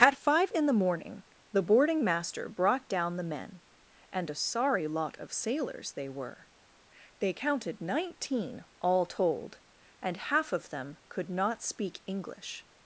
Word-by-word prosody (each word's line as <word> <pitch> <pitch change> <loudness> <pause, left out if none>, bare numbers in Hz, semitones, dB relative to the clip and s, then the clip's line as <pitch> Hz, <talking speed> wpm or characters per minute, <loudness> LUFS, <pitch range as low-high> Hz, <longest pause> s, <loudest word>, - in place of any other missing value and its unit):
At 275 +2 +11
five 315 +6 +4
in 315 -3 +4
the 285 - +5
morning 185 -2 +1 0.3
the 195 -2 +4
boarding 275 - +6
master 170 -3 0
brought 215 +6 +2
down 175 -2 0
the 180 - -3
men, 170 +3 -7 0.5
and 180 -5 -2
a - - -8
sorry 235 - +2
lot 155 0 -2
of - - -11
sailors 260 +5 -2
they 140 -1 -6
were. 135 -1 -9 0.7
They 195 -2 +1
counted 260 -6 -1
nineteen 265 - -3 0.2
all 180 0 +4
told, 175 -1 -1 0.4
and 180 -2 -2
half 305 +3 +2
of 175 - -3
them 145 -1 -7
could 185 +1 -5
not 195 +5 0
speak 190 -5 -4
English. 190 -1 -7
190 Hz, 155 wpm, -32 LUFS, 170-260 Hz, 0.7 s, At